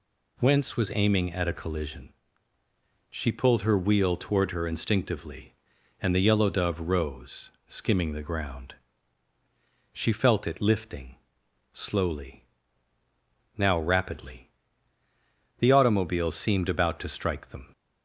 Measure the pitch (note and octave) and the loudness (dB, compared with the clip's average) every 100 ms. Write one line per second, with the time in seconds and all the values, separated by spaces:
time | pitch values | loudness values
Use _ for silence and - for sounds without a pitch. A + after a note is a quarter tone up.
0 | _ _ _ _ B2 C#3+ C#3 - G#2 G#2 | _ _ _ _ 4 4 2 -2 -2 2
1 | G#2 G2 F2+ F2 E2+ E2 E2+ D#2 D2+ C#2+ | 2 2 0 -2 -2 -2 -6 -4 -6 -8
2 | C2+ _ _ _ _ _ _ _ _ _ | -16 _ _ _ _ _ _ _ _ _
3 | _ - A#2+ G#2+ C3 A#2 G2+ G2+ F#2 G#2 | _ -2 -2 2 2 4 2 2 2 2
4 | F#2+ F2 - G2+ F#2+ F2 E2+ E2 - G2+ | 2 0 0 0 0 -2 -4 -4 0 -2
5 | - E2 D#2 C#2+ - _ _ _ _ _ | 0 -8 -8 -16 -18 _ _ _ _ _
6 | F#2 F2+ G2 G#2+ G#2 F#2+ F2 D#2+ E2 F#2 | 0 2 4 4 2 2 0 -2 -2 0
7 | D#2 B1+ C2 - - _ _ - - G2 | 0 -6 -14 -14 -16 _ _ -6 0 0
8 | E2 D2+ D2+ D#2+ C#2+ C2 C2+ - _ _ | 0 -4 -4 -4 -4 -10 -14 -20 _ _
9 | _ _ _ _ _ _ _ _ _ - | _ _ _ _ _ _ _ _ _ -4
10 | - G#2+ C3 G#2+ - D#2+ G2+ A2 - D2 | -2 2 2 2 -2 -2 0 0 -2 -14
11 | B1+ - _ _ _ _ _ - - G2+ | -14 -20 _ _ _ _ _ -10 -4 0
12 | F2+ D2+ C#2+ - _ _ _ _ _ _ | 0 -4 -10 -18 _ _ _ _ _ _
13 | _ _ _ _ _ - G2+ E2+ D#2+ F#2 | _ _ _ _ _ -2 0 0 2 0
14 | - D#2+ - B1+ - _ _ _ _ _ | 0 -10 -12 -18 -20 _ _ _ _ _
15 | _ _ _ _ _ _ B2 C3+ B2+ G2+ | _ _ _ _ _ _ 6 6 6 4
16 | F2 F2 E2+ - - G2 F2+ F2+ E2+ D#2+ | 0 0 0 -2 0 0 0 0 0 0
17 | D#2+ - E2+ D2 - C#2+ - _ _ _ | -8 -4 -4 -4 -10 -18 -18 _ _ _